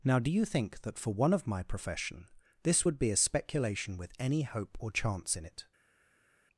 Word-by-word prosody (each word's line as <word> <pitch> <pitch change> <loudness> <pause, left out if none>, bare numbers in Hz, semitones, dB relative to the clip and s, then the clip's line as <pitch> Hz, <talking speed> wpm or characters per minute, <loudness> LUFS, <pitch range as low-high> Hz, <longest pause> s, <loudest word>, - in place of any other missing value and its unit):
Now, 130 -2 +5
do 140 +5 0
you 215 +5 +3
think 110 - -2
that - - -8
for 110 - -3
one 140 - +4
of 200 -6 +1
my 100 -5 -3
profession, 90 - -6 0.4
this 170 +2 +5
would 165 -5 +2
be 120 -4 +2
a 100 - -2
speculation 110 - +2
with 90 0 -11
any 140 +5 +1
hope 110 -7 -7
or 110 -2 -7
chance 95 -3 0
in 90 -4 -11
it? 80 - -13
120 Hz, 200 wpm, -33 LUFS, 100-150 Hz, 0.4 s, Now